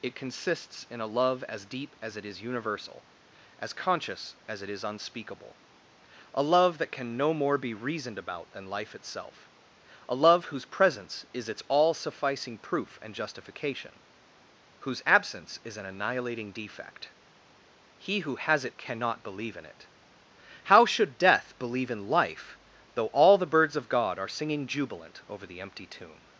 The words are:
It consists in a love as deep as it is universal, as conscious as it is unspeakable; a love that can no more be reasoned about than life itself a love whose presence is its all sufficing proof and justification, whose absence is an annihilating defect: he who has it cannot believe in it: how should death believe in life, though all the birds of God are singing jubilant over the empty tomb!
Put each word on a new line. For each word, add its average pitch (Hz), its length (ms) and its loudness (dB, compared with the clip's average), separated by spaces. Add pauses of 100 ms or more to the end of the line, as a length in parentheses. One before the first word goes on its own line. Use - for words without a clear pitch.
It 127 140 -6
consists - 680 -6
in 120 160 -12
a 113 60 -4
love 127 380 0
as 104 220 -10
deep 131 360 -10
as 110 160 -8
it 101 80 -10
is 98 160 -10
universal, 110 640 -6 (540)
as 110 140 -8
conscious - 600 -4 (120)
as 107 140 -8
it 98 80 -8
is 101 140 -6
unspeakable; - 760 -10 (760)
a - 80 0
love 170 380 6
that 143 120 -2
can 120 260 -6
no 151 180 2
more 143 240 2
be 123 160 -4
reasoned 123 420 -6
about 90 340 -8
than 98 160 -12
life 101 280 -6
itself - 540 -14 (580)
a 131 160 2
love 170 220 8
whose 135 200 -8
presence 123 680 0
is 117 160 -6
its 110 180 -6
all 151 260 4
sufficing 139 640 -4
proof 123 440 -4
and 110 140 -14
justification, - 840 -8 (800)
whose 131 260 -6
absence 156 600 2
is 110 120 -10
an 101 80 -10
annihilating 110 680 -6
defect: - 600 -14 (840)
he 202 220 -4
who 143 180 -4
has 151 280 2
it 120 120 -6
cannot 117 460 -4
believe 104 340 -8
in 80 80 -16
it: - 240 -20 (760)
how 220 200 10
should 170 320 0
death 175 400 6
believe 123 320 -2
in 104 180 -6
life, 117 500 0 (360)
though 110 140 0
all 175 300 8
the 170 140 0
birds 156 240 4
of 131 140 -4
God 104 280 2
are 95 120 -4
singing 151 360 -4
jubilant 104 640 -6
over 101 180 -12
the 90 140 -12
empty 95 280 -12
tomb! 80 400 -18 (120)